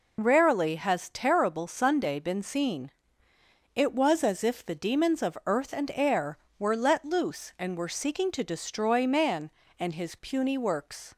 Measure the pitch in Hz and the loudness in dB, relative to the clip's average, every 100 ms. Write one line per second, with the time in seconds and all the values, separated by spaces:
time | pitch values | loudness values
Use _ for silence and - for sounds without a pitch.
0 | _ - 220 285 330 214 156 160 196 180 | _ 0 4 6 6 4 2 0 0 0
1 | - - 254 349 220 160 170 - 254 302 | -2 -2 2 4 2 0 -8 0 2 2
2 | 170 143 160 196 196 277 277 156 131 _ | 0 -2 -2 -4 -4 -2 -2 -2 -8 _
3 | _ _ _ _ _ _ _ - 277 240 | _ _ _ _ _ _ _ 0 0 4
4 | 277 320 233 180 220 240 - 160 190 277 | 4 4 2 0 -2 -2 -8 -4 0 2
5 | 330 311 254 - - 220 269 - 285 - | 2 2 -2 -4 0 0 0 -6 -6 0
6 | 285 208 147 151 _ _ 208 226 254 311 | 0 2 -2 -8 _ _ -2 0 2 0
7 | 285 359 214 - - - 185 175 170 - | 0 -2 -2 -6 -16 -8 -6 -4 -6 -4
8 | 294 294 381 311 196 165 - - 214 240 | -4 -2 -2 -2 -4 -6 -6 -2 2 2
9 | 254 285 311 165 156 _ _ _ 175 160 | 2 2 0 -2 -6 _ _ _ -6 -4
10 | 170 - - 262 262 269 226 156 - - | -8 -10 -6 -2 0 0 0 -2 -6 -18
11 | - | -16